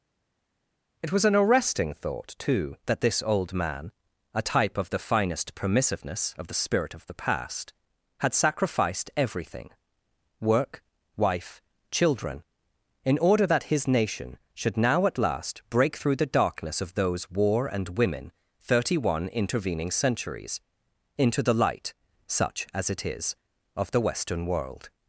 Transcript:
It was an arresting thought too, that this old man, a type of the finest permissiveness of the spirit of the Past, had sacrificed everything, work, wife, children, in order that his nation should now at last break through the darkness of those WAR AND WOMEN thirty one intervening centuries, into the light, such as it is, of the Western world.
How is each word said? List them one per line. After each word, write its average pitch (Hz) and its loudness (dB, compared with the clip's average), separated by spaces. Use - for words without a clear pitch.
It 160 -6
was 196 2
an 202 6
arresting 202 2
thought 67 -8
too, 82 -2
that 117 -2
this - 0
old 98 0
man, 80 -2
a 110 0
type 117 2
of 98 -2
the 101 -2
finest 95 0
permissiveness 98 -2
of 87 -10
the 82 -12
spirit - -2
of 82 -16
the - -14
Past, - -6
had - 0
sacrificed - 0
everything, 92 -4
work, 110 2
wife, 92 0
children, 101 0
in 139 4
order 190 4
that 156 0
his 139 0
nation 113 0
should 110 -2
now 135 4
at 180 0
last 80 -2
break 127 2
through 139 0
the 139 -2
darkness 90 0
of 92 -6
those 90 0
WAR 104 2
AND 92 -4
WOMEN 78 0
thirty 123 2
one 85 2
intervening 92 -2
centuries, 78 -4
into 127 2
the 113 2
light, 92 0
such - -2
as 95 -4
it - -4
is, 64 -6
of 98 -4
the 120 4
Western 85 -2
world. 65 -4